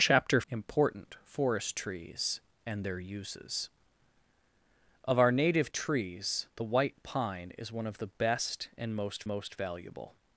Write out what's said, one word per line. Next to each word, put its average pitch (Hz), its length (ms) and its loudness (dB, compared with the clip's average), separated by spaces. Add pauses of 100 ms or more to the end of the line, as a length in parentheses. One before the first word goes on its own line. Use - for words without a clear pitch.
CHAPTER 131 480 6
IMPORTANT 120 720 -2
FOREST 123 500 0
TREES - 640 -6 (240)
AND 104 200 -4
THEIR 92 160 -2
USES - 680 -8 (1400)
Of 127 120 6
our 123 140 10
native 151 400 4
trees, 101 840 -2
the - 80 -6
white 123 400 2
pine 95 560 -4
is 110 140 -8
one 113 160 -4
of 104 100 -8
the 113 80 -4
best - 600 0 (100)
and 113 160 -2
most 101 320 -4
most 104 300 -4
valuable. 87 640 -8 (200)